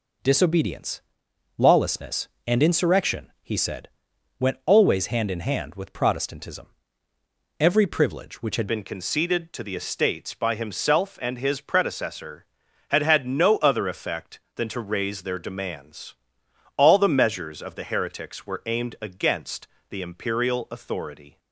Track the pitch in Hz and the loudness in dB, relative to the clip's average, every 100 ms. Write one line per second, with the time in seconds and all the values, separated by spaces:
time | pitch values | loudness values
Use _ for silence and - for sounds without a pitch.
0 | _ _ 131 135 170 170 113 58 - - | _ _ 0 2 4 2 0 -4 -10 -12
1 | _ _ _ _ _ - 131 175 90 - | _ _ _ _ _ 4 6 6 2 -4
2 | 73 - - _ - 120 160 170 170 185 | -8 -8 -10 _ -2 4 4 4 2 2
3 | - 80 67 _ _ 107 - 67 - _ | 0 -6 -10 _ _ -4 -2 -6 -12 _
4 | _ _ _ _ 131 131 - 214 180 95 | _ _ _ _ -2 0 4 6 6 4
5 | - 120 107 87 92 131 71 95 95 - | 0 -2 -2 -2 -2 -4 -4 -10 -12 0
6 | 123 85 - 76 85 76 - _ _ _ | 0 0 -6 -10 -12 -14 -18 _ _ _
7 | _ _ _ _ _ _ 160 208 202 - | _ _ _ _ _ _ 2 4 2 2
8 | 135 73 - - 113 - 101 113 98 98 | 0 0 -12 -8 -4 -2 -2 -2 -4 -8
9 | - 147 165 175 160 - 104 92 - - | -4 -4 0 -2 -4 -12 -6 -6 -6 -2
10 | 143 82 - - 113 110 110 92 - 156 | -2 -2 -10 -4 -4 -2 -6 -4 0 0
11 | 196 - 123 123 139 139 - 185 131 - | 0 -6 -8 -4 -4 -4 -2 0 0 -4
12 | 87 - 80 76 _ _ _ _ _ 156 | -8 -8 -14 -14 _ _ _ _ _ 0
13 | 147 156 127 139 180 214 151 117 95 87 | 4 4 2 2 2 4 4 2 -2 -4
14 | 95 82 _ - _ - 113 123 104 101 | -6 -8 _ -20 _ -8 -6 -6 -4 -2
15 | 98 101 92 92 98 95 95 76 71 - | -2 -6 -6 -6 -6 -6 -8 -8 -16 -18
16 | - _ _ _ _ _ _ - 143 185 | -18 _ _ _ _ _ _ 6 8 8
17 | 190 135 117 95 80 78 90 80 - 107 | 6 4 2 0 -10 -10 -10 -10 -4 -4
18 | 90 - 78 - - 95 113 117 120 - | -4 -8 -12 -12 -10 -8 -4 -4 -6 -8
19 | 110 90 160 90 69 - - _ _ 101 | -12 -4 -2 -2 -6 -14 -16 _ _ -8
20 | 87 87 117 113 123 123 - 123 - 101 | -8 -6 -4 -2 -2 -2 -6 -14 -8 -6
21 | 78 71 71 _ _ | -6 -12 -20 _ _